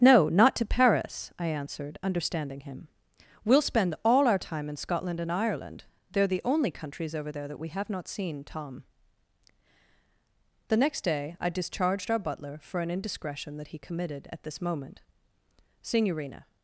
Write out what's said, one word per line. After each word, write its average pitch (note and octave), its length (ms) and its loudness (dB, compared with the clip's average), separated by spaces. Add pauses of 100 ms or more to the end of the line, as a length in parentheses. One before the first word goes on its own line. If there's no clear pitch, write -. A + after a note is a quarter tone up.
"No, A3 260 10
not G3 260 6
to A3+ 100 -2
Paris," - 720 2
I E3+ 100 -4
answered, D3 540 -6
understanding D#3 600 -2
him. C#3 260 -12 (580)
"We'll C4 160 8
spend F#3+ 320 0 (100)
all C4 240 6
our G3+ 120 4
time D3+ 280 -6
in D3 80 -6
Scotland E3+ 440 -4
and E3+ 120 -4
Ireland. E3+ 540 -4 (260)
They're G3 140 4
the F3+ 180 0
only C4 280 2
countries D3 420 -8
over D3+ 180 -4
there D3 160 -8
that D3 120 -10
we D#3+ 100 -6
have G3 200 -6
not F#3 180 -6
seen, D#3+ 360 -6
Tom." C3+ 400 -10 (1900)
The A3 80 4
next C#4+ 260 0
day D3+ 360 -2
I F3 100 0
discharged F#3 600 -2
our A3+ 100 0
butler D3 440 -6
for - 160 -6
an E3 100 -2
indiscretion D#3+ 680 -6
that D3+ 100 -10
he D#3+ 100 -12
committed E3 520 -6
at - 140 -12
this - 180 -10
moment. E3 400 -4 (800)
"Signorina E3 640 -2 (180)